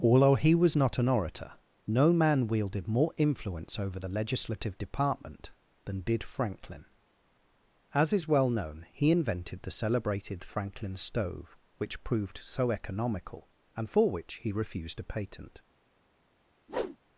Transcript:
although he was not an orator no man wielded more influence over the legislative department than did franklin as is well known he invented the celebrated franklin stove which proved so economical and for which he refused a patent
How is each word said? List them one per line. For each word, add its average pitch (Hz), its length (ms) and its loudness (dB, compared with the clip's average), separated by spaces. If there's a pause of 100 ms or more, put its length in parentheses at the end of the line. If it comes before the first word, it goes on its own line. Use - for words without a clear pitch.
although 131 320 8
he 156 200 4
was 170 200 4
not 139 240 2
an 123 120 2
orator 98 440 -2 (320)
no 139 280 6
man 151 340 4
wielded 104 400 -2
more 120 300 2
influence 104 600 -2
over 95 220 -4
the 92 140 -6
legislative 110 680 -2
department - 720 -4 (360)
than 95 160 -6
did 113 200 0
franklin - 640 -8 (1080)
as 143 200 2
is 160 160 0
well 135 200 6
known 82 440 -2
he 147 180 2
invented 113 540 0
the - 160 0
celebrated 107 640 -2
franklin 98 540 -6
stove 90 600 -4 (200)
which - 260 -6
proved 107 340 -2
so - 320 -4
economical 107 800 -4 (260)
and 110 140 -4
for 208 220 4
which 87 240 -6
he 110 160 -4
refused 98 480 -4
a 95 40 -10
patent - 580 -8 (1600)